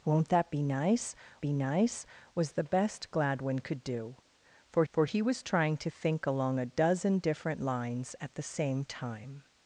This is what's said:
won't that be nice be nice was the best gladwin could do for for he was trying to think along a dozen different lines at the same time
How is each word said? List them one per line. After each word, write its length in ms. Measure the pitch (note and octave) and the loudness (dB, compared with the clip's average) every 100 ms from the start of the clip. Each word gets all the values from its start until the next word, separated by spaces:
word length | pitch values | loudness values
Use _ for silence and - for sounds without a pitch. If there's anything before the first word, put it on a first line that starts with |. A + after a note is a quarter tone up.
won't 260 | - D#3 D#3+ | 4 2 4
that 200 | F3 E3 | 2 2
be 140 | D3 | -2
nice 520 | C#3+ C3+ E3 A#3+ - - - - | 0 0 2 2 0 -12 -20 -6
be 140 | D3 | -2
nice 520 | C#3+ C3+ D#3 A#3 - - - - - | 0 0 2 0 -2 -16 -20 -8 -2
was 160 | D#3 | -2
the 120 | - | -2
best 480 | D3 F#3 G#3 - - | 0 2 0 -4 -4
gladwin 480 | D#3+ C#3 C3+ C3 C3 | 0 0 0 -2 -2
could 240 | - C3 | -4 -6
do 320 | C3 A#2+ A2+ B2+ _ _ _ - _ | -4 -4 -6 -12 _ _ _ -20 _
for 140 | - D#3+ | 0 2
for 140 | - | 2
he 180 | D3+ G#3 | 2 2
was 200 | A3 C4 | 0 -2
trying 360 | - F3+ D#3 D3+ | 0 2 2 0
to 120 | E3 | -4
think 360 | - D#3+ D#3+ - | -2 -2 0 0
along 340 | C3+ C3 C3 | 0 2 0
a 60 | B2 | 0
dozen 540 | - D#3+ F3+ G3+ F#3+ | 2 2 4 2 2
different 420 | E3 D3+ D#3+ D#3 | 0 -2 -4 -2
lines 540 | C3+ B2+ A#2+ A#2+ B2+ - | -2 -2 -2 -4 -6 -10
at 160 | C#3+ - | -10 -8
the 60 | |
same 420 | - - C#3+ C3+ | -8 -4 -2 -2
time 600 | C#3 - B2 A2 A#2+ C#3 _ _ | -4 -8 -8 -8 -12 -16 _ _